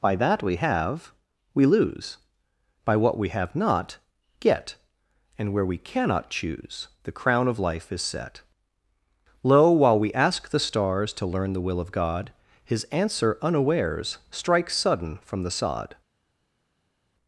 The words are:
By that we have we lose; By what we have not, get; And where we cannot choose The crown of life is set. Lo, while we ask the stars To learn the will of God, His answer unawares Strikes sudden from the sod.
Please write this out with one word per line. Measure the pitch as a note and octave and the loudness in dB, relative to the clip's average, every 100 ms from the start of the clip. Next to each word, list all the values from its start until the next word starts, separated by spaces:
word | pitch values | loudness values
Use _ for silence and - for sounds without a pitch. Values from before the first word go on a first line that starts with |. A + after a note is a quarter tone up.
By | G#2 G2 | 0 0
that | C3 G#3+ | 0 0
we | F#2+ F2 | -2 -2
have | D#3+ F2 E2 D#3+ - _ _ _ _ | 0 0 -2 -6 -12 _ _ _ _
we | - | 2
lose; | C3+ G#3+ B2 - - - _ _ _ _ _ _ | 4 6 2 -2 -14 -16 _ _ _ _ _ _
By | - G#2+ | 0 4
what | A#2 - | 4 2
we | F#2+ | -2
have | G#2 F2+ | -2 -4
not, | - G#3+ F2+ F#2 - _ _ _ _ | -2 0 0 -2 -16 _ _ _ _
get; | A3+ - - - _ _ _ _ _ - | 2 2 -4 -18 _ _ _ _ _ -6
And | G#2 | -4
where | G2+ | 0
we | F#2 F2 | 0 -2
cannot | - C4 A#3+ F2+ - | -4 -2 0 0 -2
choose | - E2+ D2 - - - _ | -6 -6 -6 -10 -16 -16 _
The | - | -12
crown | - B2+ B2 B2+ | -2 2 2 2
of | A#2 | 0
life | F2+ E2 - | -2 -2 -8
is | F#2 | -8
set. | - B1+ A#1 - _ _ _ _ _ _ _ _ _ _ | -6 -8 -10 -16 _ _ _ _ _ _ _ _ _ _
Lo, | C3 C#3 E3 | 4 6 8
while | E3+ C3 A2 | 6 6 4
we | G#2+ | 2
ask | A#2+ D#3 F3+ - | 2 0 0 -4
the | D3 | -4
stars | - A2 F#2+ F#2+ G#2 | -2 0 0 0 -2
To | - | -4
learn | F#2+ F#2 F#2+ | -4 -2 -2
the | F#2 | -2
will | F2+ F2+ | -2 -2
of | F2 | -4
God, | G2 E2+ F2 - _ _ _ | -2 -2 -2 -8 _ _ _
His | - A2+ | -4 -4
answer | - D3+ G#3+ - A2+ - | -2 -2 -2 0 -2 0
unawares | D#3 D#3 C3+ E3 F2 D#2+ - - _ | 0 2 2 2 0 -4 -8 -10 _
Strikes | - - F3 F3 | -8 0 2 2
sudden | - G3+ A2 E2 D2+ | -2 0 -2 -4 -10
from | - G2 | -8 -6
the | F2 | -4
sod. | - F2+ A#1 G#1 - _ _ _ _ _ _ _ _ _ _ _ _ | -2 -4 -4 -8 -16 _ _ _ _ _ _ _ _ _ _ _ _